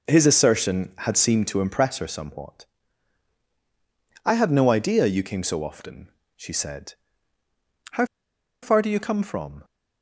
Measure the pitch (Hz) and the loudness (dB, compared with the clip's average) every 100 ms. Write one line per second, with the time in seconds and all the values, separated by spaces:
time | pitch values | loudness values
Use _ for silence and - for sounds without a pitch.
0 | - 156 147 - 127 110 - 92 92 - | 4 4 6 6 4 4 0 -2 -6 -6
1 | - 104 - 113 101 98 95 - 131 - | -2 0 2 2 0 -2 -2 0 -2 -2
2 | 82 - 76 73 71 _ - _ _ _ | -8 -8 -12 -12 -16 _ -20 _ _ _
3 | _ _ _ _ _ _ _ _ _ _ | _ _ _ _ _ _ _ _ _ _
4 | _ - - 226 214 139 127 110 160 220 | _ -6 0 2 2 4 4 4 2 2
5 | 120 95 95 98 90 85 76 - - - | 2 0 -4 -6 -4 -6 -6 -12 -20 -18
6 | 85 _ _ _ - - 78 71 - - | -20 _ _ _ -10 -8 -6 -10 -14 -20
7 | _ _ _ _ _ _ _ _ - - | _ _ _ _ _ _ _ _ -10 -4
8 | 247 _ _ _ _ _ - 214 214 208 | -4 _ _ _ _ _ 0 0 2 -4
9 | - 208 202 92 73 73 - _ _ _ | -2 -4 -4 -6 -8 -14 -20 _ _ _